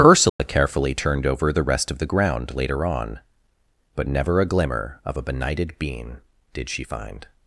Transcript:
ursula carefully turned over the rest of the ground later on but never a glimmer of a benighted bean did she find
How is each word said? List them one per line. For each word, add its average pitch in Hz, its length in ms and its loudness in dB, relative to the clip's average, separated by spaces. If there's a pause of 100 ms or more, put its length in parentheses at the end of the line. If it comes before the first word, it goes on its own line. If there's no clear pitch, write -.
ursula - 420 8
carefully 69 520 2
turned 69 320 0
over 73 260 0
the 80 80 2
rest 67 300 -2
of 67 80 -8
the 78 80 -4
ground 69 480 0
later 67 300 -2
on 57 340 -4 (760)
but 69 120 -2
never 76 340 0
a 95 60 0
glimmer 67 580 -2
of - 140 -6
a 64 40 -8
benighted 71 560 -4
bean 62 400 -8 (360)
did - 160 -8
she - 120 -8
find - 480 -12 (180)